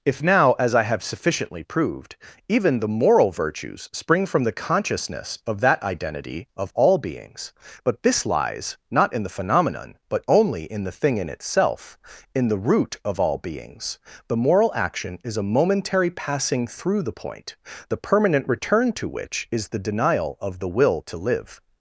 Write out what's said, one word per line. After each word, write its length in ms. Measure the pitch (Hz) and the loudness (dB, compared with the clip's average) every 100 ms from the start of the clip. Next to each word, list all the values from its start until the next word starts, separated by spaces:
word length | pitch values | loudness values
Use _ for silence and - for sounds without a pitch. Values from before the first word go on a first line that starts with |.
If 200 | - 127 | 0 0
now, 300 | 160 190 139 | 4 6 6
as 200 | - 123 | 4 4
I 80 | 117 | 4
have 220 | 110 110 | 4 -2
sufficiently 600 | - - 175 - - 85 | -2 -2 -2 -2 -6 -8
proved, 520 | 78 160 131 67 - - - - - | -6 -2 -2 -4 -12 -20 -20 -20 -2
even 300 | 233 190 123 | 2 2 2
the 80 | 107 | 0
moral 420 | 110 160 233 104 | 2 6 6 6
virtues 580 | 87 78 - 58 50 - | 2 -4 -4 -12 -12 -14
spring 320 | - - 170 | -14 0 0
from 200 | 196 156 | 2 2
the 120 | 117 - | 0 -2
consciousness 800 | - 175 - 98 - 69 - - | -2 -2 0 -4 -4 -10 -10 -8
of 160 | - 104 | -6 2
that 220 | 127 156 | 2 2
identity 640 | 101 87 80 76 64 73 110 - | -2 -4 -4 -6 -8 -10 -10 -8
of 140 | 98 | -6
all 240 | - 139 185 | 2 4 4
beings, 560 | 104 64 52 - - _ - - | 0 -8 -14 -16 -18 _ -20 -4
but 180 | - - | -4 2
this 240 | 247 254 | 0 0
lies, 520 | 110 80 62 53 - - _ | 0 0 0 -4 -10 -12 _
not 240 | 127 190 | 0 2
in 80 | 117 | 0
the 160 | 95 - | -4 -6
phenomenon, 640 | 95 143 151 65 53 - _ | 0 2 2 -4 -12 -18 _
but 140 | 107 - | -4 4
only 360 | 175 214 95 | 4 4 -2
in 220 | 80 107 | -6 -6
the 60 | 95 | -6
thing 260 | - 147 110 | 0 0 0
in 120 | 85 | -2
itself, 720 | - - - 113 60 - - - - _ | -8 -2 2 2 0 -12 -20 -20 -20 _
in 140 | 131 120 | 0 2
the 100 | 101 | 0
root 420 | 107 165 - - | 2 2 0 -4
of 140 | 104 92 | -4 0
all 180 | 85 69 | 0 0
beings, 640 | 87 69 57 113 - - - - _ | -6 -10 -12 -12 -12 -12 -18 -20 _
the 120 | 117 | 0
moral 320 | 127 185 220 | 4 4 2
action 460 | 120 90 - 90 90 | 0 -4 -4 -10 -8
is 140 | 123 107 | -6 -4
a 60 | |
momentary 680 | 101 117 175 202 190 190 175 | 0 2 2 0 0 0 0
passing 560 | 175 - 139 - 131 120 | -2 -6 -4 -2 -2 -2
through 360 | - 180 208 | -4 -2 -2
the 100 | 131 | -2
point, 440 | - 69 53 - - - - - | -6 -12 -12 -16 -20 -20 -20 -6
the 80 | 107 | -6
permanent 500 | - 208 208 143 - | 2 2 4 2 0
return 460 | 117 - 214 254 | -4 0 2 2
to 160 | - 90 | -2 -8
which 380 | 64 - - - | -8 -8 -10 -4
is 180 | 117 104 | -6 -4
the 100 | 110 | -6
denial 580 | 101 104 147 135 78 69 | -4 0 0 0 -2 -6
of 200 | 101 92 | -8 -6
the 100 | 92 | -4
will 320 | 92 135 82 - | 2 2 2 -6
to 100 | 87 | -6
live. 420 | 101 78 53 - _ _ | -2 -4 -6 -20 _ _